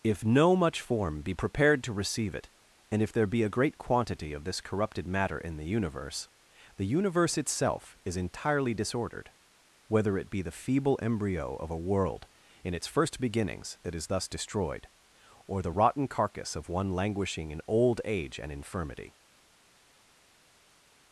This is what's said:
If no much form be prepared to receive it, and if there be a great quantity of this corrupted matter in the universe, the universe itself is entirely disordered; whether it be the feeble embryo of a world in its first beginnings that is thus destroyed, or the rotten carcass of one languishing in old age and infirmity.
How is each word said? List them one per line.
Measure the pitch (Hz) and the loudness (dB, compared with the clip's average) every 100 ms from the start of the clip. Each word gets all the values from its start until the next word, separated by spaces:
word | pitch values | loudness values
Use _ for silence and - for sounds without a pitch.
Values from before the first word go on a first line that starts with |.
If | 110 104 | 2 2
no | 110 127 170 | 4 6 8
much | 185 170 - | 6 4 0
form | - 117 90 76 | -2 0 0 -2
be | 78 | -4
prepared | 90 107 - 147 147 | -2 -2 4 4 4
to | 123 | 0
receive | 101 98 - 104 | -4 -2 -2 -4
it, | 71 - _ _ _ _ | -4 -12 _ _ _ _
and | 107 | 0
if | 107 | 2
there | 120 104 | 2 2
be | 117 | 2
a | 107 | 2
great | 117 147 - | 2 0 0
quantity | - 123 117 85 78 | 0 0 0 -4 -6
of | 73 | -6
this | 78 - | -6 -8
corrupted | - 98 107 - 82 | -4 -2 -2 -2 -2
matter | 95 95 78 | 0 0 -2
in | 85 78 | -6 -8
the | |
universe, | 78 113 87 67 69 - - _ _ - - - | -2 0 0 -4 -10 -10 -12 _ _ -20 -20 -6
the | 98 | 0
universe | 151 208 175 170 - | 2 2 2 2 2
itself | - - 123 62 - - | -2 0 0 0 -8 -10
is | - 87 | -6 -2
entirely | 90 - 151 147 131 | -4 -2 0 2 0
disordered; | 107 107 123 98 - - _ _ _ _ _ _ | 0 -2 -2 -4 -8 -16 _ _ _ _ _ _
whether | 110 104 95 | 2 4 2
it | - | -2
be | 101 | -4
the | 82 - | -4 -6
feeble | - 135 139 135 | 0 2 4 2
embryo | 110 113 101 87 65 67 | 2 0 0 0 -2 -6
of | 78 | -4
a | 82 | -4
world | 87 98 90 52 - _ - - | 2 4 2 -2 -12 _ -20 -8
in | - | -4
its | 85 - | -4 0
first | - 156 - | 0 0 0
beginnings | 127 113 95 55 98 - | 0 0 0 -4 -12 -10
that | 90 | -8
is | 82 - | -6 -2
thus | 95 - | -2 -2
destroyed, | - - 107 82 58 - _ _ _ - - | -8 -4 -2 -2 -4 -12 _ _ _ -20 -20
or | - 98 | -6 -4
the | 90 | -2
rotten | 87 117 - 135 | 4 4 4 -2
carcass | - 104 - - | 0 0 -2 -8
of | 82 76 | -8 -4
one | 87 98 | -2 0
languishing | 90 101 101 92 - 78 | 0 0 0 -4 -4 -8
in | 78 - | -10 0
old | 110 123 117 | 4 4 4
age | - 101 69 - | -2 -4 -4 -8
and | 69 | -8
infirmity. | 71 71 95 76 58 50 _ _ _ _ _ _ _ _ _ _ _ _ _ _ _ _ _ _ _ _ | -8 -6 -6 -6 -8 -14 _ _ _ _ _ _ _ _ _ _ _ _ _ _ _ _ _ _ _ _